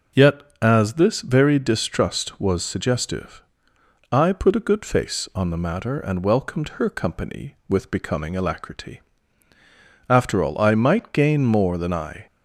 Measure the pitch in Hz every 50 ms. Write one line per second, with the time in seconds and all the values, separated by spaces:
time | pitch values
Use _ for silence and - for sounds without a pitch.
0 | _ _ _ 135 135 143 - - - _ _ _ - 113 113 113 107 104 117 165
1 | 170 220 - - - - 127 131 139 147 147 139 127 120 113 107 - - - -
2 | 104 87 - - - - - _ 101 98 90 87 - - - 95 - 127 123 117
3 | - - - 53 - - - - _ _ _ _ _ _ _ _ _ _ _ _
4 | _ _ - 131 160 180 190 - - 196 196 233 - - 202 214 - - - 95
5 | - - - - - - _ 98 92 87 82 82 87 85 82 92 92 117 135 151
6 | - - 95 90 90 101 113 135 - - - 170 151 - - - 233 208 _ -
7 | - 90 - - 92 - - - - 143 _ _ _ - 92 95 - _ - 95
8 | - - 90 76 78 78 90 92 92 85 82 - - - 73 - - - - -
9 | _ _ _ _ _ _ _ _ _ _ _ _ _ _ _ _ _ _ _ _
10 | _ - 123 143 - - - 95 78 69 76 - 107 107 110 110 117 139 185 233
11 | - _ - 147 143 151 151 147 139 117 110 107 98 90 87 85 85 87 90 82
12 | 76 76 - - - _ _ _